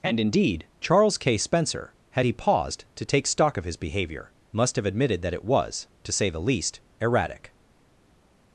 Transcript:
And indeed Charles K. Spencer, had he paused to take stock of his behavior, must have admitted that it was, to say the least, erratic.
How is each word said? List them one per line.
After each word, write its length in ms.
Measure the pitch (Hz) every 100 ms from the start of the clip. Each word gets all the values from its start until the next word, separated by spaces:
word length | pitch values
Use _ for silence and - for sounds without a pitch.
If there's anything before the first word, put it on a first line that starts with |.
And 160 | 185 110
indeed 480 | 107 170 170 80 - _
Charles 400 | - 180 214 -
K. 180 | - 110
Spencer, 580 | - 170 156 - - _ _
had 120 | -
he 80 | 127
paused 540 | - - 143 67 - - -
to 80 |
take 220 | 117 143 -
stock 320 | - 151 104
of 80 | 87
his 100 | 80
behavior, 560 | 85 98 85 71 - _ _
must 260 | 104 123 -
have 100 | 101
admitted 340 | 98 135 90
that 140 | 87
it 100 | 85
was, 440 | 98 127 57 - - _
to 80 | -
say 180 | - 104
the 100 | 80
least, 400 | 98 117 - - _ _
erratic. 520 | 113 120 82 - - _ _ _ _ _ _ _ _ _ _